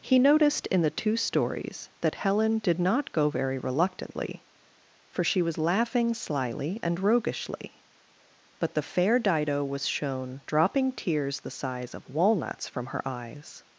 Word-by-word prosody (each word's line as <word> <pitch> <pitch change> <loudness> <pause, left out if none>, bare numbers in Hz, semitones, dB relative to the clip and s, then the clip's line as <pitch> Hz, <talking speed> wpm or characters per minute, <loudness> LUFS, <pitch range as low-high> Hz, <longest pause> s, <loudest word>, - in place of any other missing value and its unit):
He 260 - +5
noticed 295 +3 +5
in 185 - +2
the 155 - +3
two 215 +7 0
stories 230 - -2
that - - +1
Helen 220 +2 +2
did 180 -6 +1
not 225 +11 +1
go 150 -2 +3
very 135 -2 -2
reluctantly, 165 +9 -2 0.7
for - - -1
she 185 - +2
was 165 -2 -1
laughing 230 +8 +2
slyly 145 - -3
and 170 +1 -1
roguishly; 225 +5 -1 0.8
but - - -1
the - - +1
fair 205 +8 +2
Dido 150 - +1
was 140 0 -3
shown 130 -2 -3
dropping 260 - +2
tears 150 - -2
the - - -7
size 125 -2 -6
of - - -11
walnuts 175 +8 +1
from 125 +1 -6
her - - -5
eyes. 130 +2 -8
170 Hz, 150 wpm, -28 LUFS, 140-220 Hz, 0.8 s, He